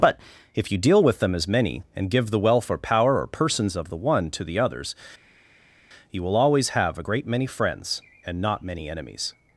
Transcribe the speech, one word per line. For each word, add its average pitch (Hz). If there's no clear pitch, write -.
But -
if 107
you 101
deal 180
with 131
them 92
as 85
many, 98
and 95
give 113
the 107
wealth 113
or 87
power 117
or 62
persons 117
of 85
the 90
one 95
to -
the 82
others, 117
you 92
will 92
always 139
have 87
a 85
great 98
many 120
friends -
and 87
not 104
many 85
enemies. 73